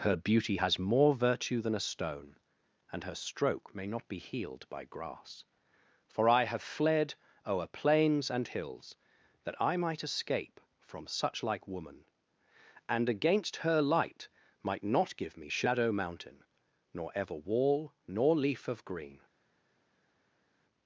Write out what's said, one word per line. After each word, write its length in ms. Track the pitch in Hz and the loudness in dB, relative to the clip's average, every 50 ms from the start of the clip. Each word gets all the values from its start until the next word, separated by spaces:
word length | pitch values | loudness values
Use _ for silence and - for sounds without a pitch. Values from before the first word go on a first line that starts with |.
Her 140 | - 104 95 | 4 2 2
beauty 420 | 85 - 104 110 113 - - 101 | 2 4 4 4 4 4 2 0
has 240 | 85 92 92 - - | 0 2 0 0 0
more 340 | 92 98 113 131 147 147 139 | 2 2 4 6 6 6 6
virtue 480 | 117 123 123 123 120 - - 127 117 | 4 2 2 2 0 -2 -2 -2 -2
than 140 | 107 113 110 | 0 0 0
a 100 | 101 - | 0 -2
stone, 520 | - - - 92 80 73 71 71 71 71 _ _ _ _ _ _ _ _ _ _ _ - | -6 -4 -4 -4 -4 -4 -6 -10 -16 -20 _ _ _ _ _ _ _ _ _ _ _ -8
and 100 | 92 82 | -8 -6
her 120 | 95 - | -8 -8
stroke 600 | - - - - - 147 131 - - _ - - | -8 -10 -10 -2 0 0 2 0 -2 _ -12 -10
may 100 | 98 95 | -8 -6
not 220 | 101 110 117 - | -4 -6 -6 -6
be 120 | _ 101 87 | _ -10 -10
healed 460 | - - - 127 98 78 65 67 - _ | -8 -8 -6 -6 -6 -6 -8 -12 -12 _
by 160 | 71 69 67 | -12 -12 -12
grass 600 | 67 - 80 82 78 65 - - - - - - _ _ _ _ _ _ _ _ _ _ _ _ | _ -10 -10 -10 -10 -10 -14 -16 -18 -20 -20 -20 _ _ _ _ _ _ _ _ _ _ _ _
for 200 | _ - - 110 | _ 0 4 6
I 180 | 117 120 123 123 | 6 6 6 4
have 180 | 110 120 110 - | 2 -2 -6 -6
fled 520 | - - - 151 156 160 156 151 143 - _ _ _ _ _ _ | -8 -2 0 2 4 4 2 2 0 -4 _ _ _ _ _ _
o'er 220 | 117 98 92 82 | -2 -2 -2 -2
plains 640 | - - - - 147 151 156 156 151 151 147 135 - | -4 -8 0 2 4 6 6 6 4 4 2 0 -2
and 160 | 127 123 120 | -2 -2 -2
hills 500 | - - 104 82 69 64 60 - - - _ _ _ _ _ _ _ _ _ _ | -2 -4 -6 -6 -6 -10 -12 -16 -20 -20 _ _ _ _ _ _ _ _ _ _
that 120 | - - - | -8 -2 0
I 160 | 110 135 175 | 0 2 2
might 260 | 180 175 165 160 - - | 2 0 -2 -2 -4 -6
escape 560 | 151 - - - - 139 104 - - _ - _ _ _ _ | -6 -6 -6 -2 0 -2 -2 -2 -6 _ -20 _ _ _ _
from 280 | _ - - 87 78 | _ -14 -12 -12 -10
such 360 | - - - - - - - - | -8 -4 -2 -2 -2 -4 -4 -2
like 240 | 113 107 95 - | -2 -4 -4 -4
woman; 380 | - 95 92 82 73 69 65 - _ _ _ _ _ _ _ _ _ _ - - - - - _ - | -8 -8 -8 -8 -10 -14 -18 -20 _ _ _ _ _ _ _ _ _ _ -20 -20 -20 -20 -18 _ -2
and 200 | 113 117 117 120 | 0 2 2 0
against 480 | 117 98 - 160 190 214 - - - | 0 2 2 4 4 2 0 -4 -8
her 240 | - - 160 165 156 | -2 0 2 4 4
light 460 | 147 139 156 165 117 - - - - - _ _ _ _ _ _ - | 4 4 4 2 2 0 -4 -16 -20 -20 _ _ _ _ _ _ -4
might 200 | 98 98 - - | -4 -4 -2 -2
not 320 | 101 113 156 185 - - | 2 2 2 2 2 -2
give 200 | - 95 80 - | -6 -6 -6 -6
me 120 | - 76 | -12 -10
shadow 440 | 76 - - - 123 123 120 117 117 | -8 -4 0 0 0 2 2 2 2
mountain 520 | 107 101 92 85 87 85 - - 69 - - _ _ _ _ _ _ _ _ _ - | 2 0 -2 -4 -6 -10 -14 -16 -16 -20 -20 _ _ _ _ _ _ _ _ _ -8
nor 180 | 87 82 80 - | -8 -8 -4 -4
ever 180 | 101 98 - 87 | -4 -4 -4 -6
wall 580 | 78 76 92 107 120 131 139 143 147 160 143 _ _ _ | -10 -4 -2 0 2 2 2 2 0 -2 -10 _ _ _
nor 300 | - 92 104 127 151 165 | -6 -2 2 2 4 4
leaf 320 | 156 131 143 131 - - | 4 2 0 -2 -2 -6
of 160 | - 120 - _ | -8 -8 -8 _
green. 360 | - 92 85 76 71 69 69 - _ _ _ _ _ _ _ _ _ _ _ _ _ _ _ _ _ _ _ _ _ _ _ _ _ _ _ _ _ _ _ _ | -8 -8 -8 -8 -12 -16 -20 -20 _ _ _ _ _ _ _ _ _ _ _ _ _ _ _ _ _ _ _ _ _ _ _ _ _ _ _ _ _ _ _ _